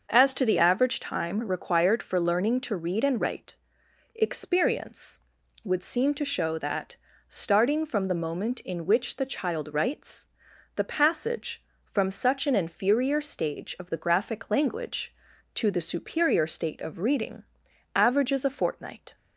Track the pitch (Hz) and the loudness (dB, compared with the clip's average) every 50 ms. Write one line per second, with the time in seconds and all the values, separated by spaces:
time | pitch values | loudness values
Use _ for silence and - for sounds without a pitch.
0 | _ - - 233 269 269 - - 269 220 202 143 170 175 185 220 254 247 - - | _ 4 4 4 6 6 4 2 2 2 4 4 4 4 4 4 2 0 0 -6
1 | - - - 151 170 170 185 214 247 202 185 175 - - 180 165 170 190 220 226 | -6 -6 -4 -4 -2 -2 -2 -4 -2 -2 -4 -4 -2 0 2 4 4 4 2 0
2 | - - - 180 170 170 170 180 190 220 240 254 - - 208 170 165 170 185 214 | -2 -2 -2 0 2 2 2 2 2 2 0 0 -2 -2 -4 -4 -2 -2 0 0
3 | 269 285 262 214 165 104 87 - _ - - _ _ _ _ _ _ _ _ _ | 2 0 0 0 0 -2 -4 -6 _ -16 -20 _ _ _ _ _ _ _ _ _
4 | _ _ _ - 214 220 - - - - 349 370 359 233 160 - - - - - | _ _ _ -2 0 0 0 -4 0 0 2 2 4 2 2 0 -4 -8 -10 -10
5 | - - - - _ _ _ _ _ _ _ - _ 214 185 185 - - - 240 | -8 -8 -10 -12 _ _ _ _ _ _ _ -12 _ -2 -2 -2 0 -2 0 2
6 | 262 285 285 - 302 - - - 165 160 160 160 147 147 151 156 - _ - _ | 2 2 2 0 -2 -2 -2 -2 -2 -2 -2 -4 -4 -4 -4 -4 -6 _ -16 _
7 | _ _ _ _ _ _ - - - - 202 208 240 247 294 311 320 302 - 202 | _ _ _ _ _ _ -4 -4 0 4 4 4 4 4 2 0 -2 0 0 -2
8 | 190 185 180 170 165 165 165 175 202 233 254 - - - 185 170 160 165 214 233 | 0 0 0 0 0 -2 -2 -2 -2 -2 -4 -4 -6 -6 -6 -4 2 2 2 2
9 | 240 - - - 269 269 - - - 180 170 160 147 147 147 147 160 240 302 - | 2 -4 -4 -4 -4 -4 -4 -4 -4 -2 -2 -2 -4 -2 0 0 0 0 -2 -4
10 | - - - - - _ _ _ _ - - - _ _ _ - 202 - - - | -8 -8 -8 -8 -12 _ _ _ _ -20 -20 -20 _ _ _ -2 -2 -2 2 2
11 | 294 311 330 - - - - 214 - - - - _ _ _ _ _ _ _ 208 | 2 2 2 0 -2 -2 -2 -2 -4 -10 -10 -10 _ _ _ _ _ _ _ 0
12 | 190 190 190 - - 247 277 269 - 294 262 208 170 165 - - 190 190 208 240 | 0 0 -2 2 2 0 2 2 0 2 2 2 0 -2 -6 -2 2 2 2 4
13 | 254 269 294 302 294 - - - 165 151 147 - 170 - - - 180 - 170 160 | 2 0 0 0 0 -2 -2 -2 -2 -2 -2 -6 -8 -10 -10 -10 -6 -6 -6 -4
14 | - 175 170 190 - - 226 - - - 208 262 311 269 - 90 85 - - - | 0 2 2 2 0 -4 -8 -8 -4 -2 0 2 2 0 -2 -4 -6 -6 -6 -8
15 | - - _ _ _ - - _ _ _ _ - - 208 180 175 160 - - 165 | -8 -8 _ _ _ -20 -20 _ _ _ _ 0 0 0 0 0 -2 -2 -4 -4
16 | - - - 320 339 311 233 175 156 175 - - 170 160 - - - 160 - 202 | -6 -4 -2 0 2 2 2 2 2 0 0 -2 -2 -4 -4 -6 -8 -8 -6 -2
17 | 175 247 294 247 - - - - - _ _ _ _ _ _ _ _ _ _ 196 | 0 0 0 0 -2 -6 -10 -16 -18 _ _ _ _ _ _ _ _ _ _ 4
18 | 208 240 247 285 269 - 277 262 - 269 269 - 185 175 - _ - - - - | 4 4 4 4 2 2 0 0 0 -2 0 0 -2 -2 -2 _ -12 -12 -12 -14
19 | _ - - _ _ _ _ | _ -20 -20 _ _ _ _